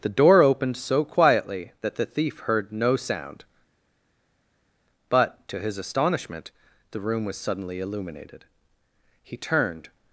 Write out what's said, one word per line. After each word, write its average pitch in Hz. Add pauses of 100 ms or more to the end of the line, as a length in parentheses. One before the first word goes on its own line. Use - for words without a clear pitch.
The 110
door 165
opened 131
so 143
quietly 110
that 107
the 117
thief 151
heard 107
no 117
sound; 80 (1600)
but, -
to 92
his 101
astonishment, 131 (400)
the 110
room 110
was 98
suddenly 92
illuminated. 92 (800)
He -
turned. 87 (240)